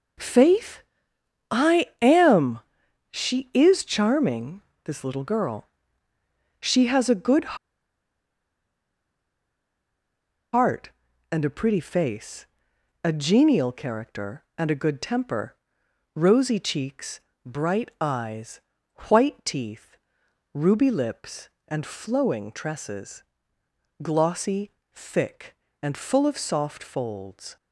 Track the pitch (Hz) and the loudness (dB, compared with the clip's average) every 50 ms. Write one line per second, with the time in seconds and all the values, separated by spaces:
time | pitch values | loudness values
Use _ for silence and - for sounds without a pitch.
0 | _ _ _ - - - - 240 262 339 370 453 - - - - _ _ _ _ | _ _ _ -14 -14 2 4 6 6 6 6 2 0 -10 -20 -20 _ _ _ _
1 | _ _ _ _ _ _ _ _ _ _ 202 233 285 320 339 349 - - _ _ | _ _ _ _ _ _ _ _ _ _ -2 0 2 4 2 2 0 -2 _ _
2 | 233 247 311 359 359 311 233 175 143 123 117 117 _ _ _ _ _ _ _ _ | 4 6 6 8 8 6 6 6 4 2 -2 -6 _ _ _ _ _ _ _ _
3 | _ _ - - - - 254 254 262 _ - 247 294 370 381 - - - - - | _ _ -10 -8 -6 -4 -4 -6 -6 _ 2 6 6 6 6 4 0 -6 -2 0
4 | 208 214 254 320 277 151 120 113 117 135 175 202 _ _ _ _ _ - 147 - | 2 2 2 2 0 0 -2 -4 -8 -10 -12 -16 _ _ _ _ _ -12 -10 -8
5 | - 131 123 135 139 - 208 220 196 131 110 104 _ _ _ _ _ _ _ _ | -8 -6 -6 -6 -4 -4 -2 -2 -2 -4 -6 -8 _ _ _ _ _ _ _ _
6 | _ _ _ _ _ _ _ _ _ _ _ _ - - - 254 254 233 262 277 | _ _ _ _ _ _ _ _ _ _ _ _ -4 0 2 2 2 4 2 0
7 | 233 247 240 180 - - 262 330 - - - - _ _ _ _ _ _ _ _ | 2 2 0 0 2 2 2 2 0 -4 -14 -16 _ _ _ _ _ _ _ _
8 | _ _ _ _ _ _ _ _ _ _ _ _ _ _ _ _ _ _ _ _ | _ _ _ _ _ _ _ _ _ _ _ _ _ _ _ _ _ _ _ _
9 | _ _ _ _ _ _ _ _ _ _ _ _ _ _ _ _ _ _ _ _ | _ _ _ _ _ _ _ _ _ _ _ _ _ _ _ _ _ _ _ _
10 | _ _ _ _ _ _ _ _ _ _ - 240 254 190 - - - - _ _ | _ _ _ _ _ _ _ _ _ _ 2 2 2 2 0 -4 -10 -20 _ _
11 | _ _ _ _ _ _ 170 160 147 143 - - - 226 214 175 - - - 175 | _ _ _ _ _ _ -4 -2 -2 -2 -4 0 0 0 0 0 -4 -2 -2 -2
12 | 170 127 104 110 - - - - - _ _ _ _ _ _ _ _ _ _ _ | -2 -2 -4 -8 -12 -18 -18 -20 -20 _ _ _ _ _ _ _ _ _ _ _
13 | - 170 160 151 143 151 196 240 302 311 269 175 131 123 123 - - 131 113 110 | -4 -2 -2 -2 0 2 4 6 6 6 4 2 0 -2 -6 -6 -8 -8 -8 -8
14 | 117 _ _ 104 104 101 117 151 _ _ _ - 165 156 156 139 - 156 143 135 | -10 _ _ -10 -10 -8 -10 -12 _ _ _ -6 -4 -2 -2 -2 -2 -2 -2 -4
15 | - - 240 254 254 - 131 107 107 120 _ _ _ _ _ _ _ _ _ _ | -6 -4 -4 -4 -4 -4 -6 -6 -6 -8 _ _ _ _ _ _ _ _ _ _
16 | _ _ _ 156 160 185 220 262 262 254 240 190 - - - 151 131 135 _ - | _ _ _ 2 4 4 4 4 4 0 -2 -4 -4 -4 -4 -4 -6 -6 _ -14
17 | - - - - _ _ _ _ _ 127 120 143 151 170 185 214 - - _ _ | -14 -14 -14 -16 _ _ _ _ _ -12 -8 -4 -2 -2 -2 -2 -4 -6 _ _
18 | 160 147 135 120 117 110 110 110 113 - - - _ _ _ _ _ _ _ _ | -4 -2 -2 -4 -6 -8 -10 -12 -14 -16 -20 -20 _ _ _ _ _ _ _ _
19 | - - 214 220 269 294 285 _ _ - - 143 120 107 110 - _ _ _ _ | 0 4 4 4 4 4 -2 _ _ -8 -6 -6 -8 -8 -12 -14 _ _ _ _
20 | _ _ _ _ _ _ _ _ _ _ _ 143 151 185 214 214 277 226 208 156 | _ _ _ _ _ _ _ _ _ _ _ 0 4 4 4 4 2 0 0 0
21 | 123 113 - _ - - - - - _ _ _ _ _ 151 151 147 - - - | -4 -4 -6 _ -16 -18 -18 -18 -20 _ _ _ _ _ -8 -8 -6 -8 -14 -14
22 | - 214 240 277 285 214 135 107 101 107 - - - 156 156 147 - - 104 98 | -6 -4 -2 0 0 0 -2 -4 -6 -10 -14 -10 -8 -8 -8 -8 -10 -10 -10 -10
23 | 101 - - - _ _ _ _ _ _ _ _ _ _ _ _ _ _ _ _ | -10 -14 -20 -20 _ _ _ _ _ _ _ _ _ _ _ _ _ _ _ _
24 | 147 165 156 156 156 170 175 - - 208 190 196 202 - _ _ _ _ _ - | -8 -2 0 2 2 0 0 -4 -6 -4 -4 -4 -6 -10 _ _ _ _ _ -20
25 | - - - 180 135 - _ _ - - _ _ _ _ _ _ - 147 139 - | -20 -4 -2 -2 -2 -2 _ _ -20 -20 _ _ _ _ _ _ -8 -8 -8 -8
26 | - - - 269 285 294 285 - - - 170 151 147 147 - - - - - 143 | -6 0 0 2 2 2 -2 -4 -6 -4 -2 -2 -2 -4 -8 -16 -20 -10 -8 -8
27 | 123 113 107 98 95 98 95 _ - - - _ _ _ | -6 -6 -8 -10 -14 -16 -18 _ -20 -20 -20 _ _ _